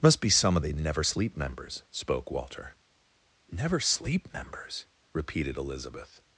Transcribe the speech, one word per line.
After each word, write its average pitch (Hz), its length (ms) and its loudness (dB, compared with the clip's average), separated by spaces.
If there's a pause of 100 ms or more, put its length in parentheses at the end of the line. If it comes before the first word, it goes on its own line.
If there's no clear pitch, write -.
"Must 156 160 8
be 113 100 2
some 92 280 6
of 78 60 2
the 76 100 -2
Never 78 300 0
Sleep 98 360 0
members," 67 540 -6
spoke - 400 -4
Walter. - 460 -8 (720)
"Never 147 300 0
Sleep - 520 0
members?" - 540 -10 (260)
repeated 73 440 -2
Elizabeth. 67 640 -8 (160)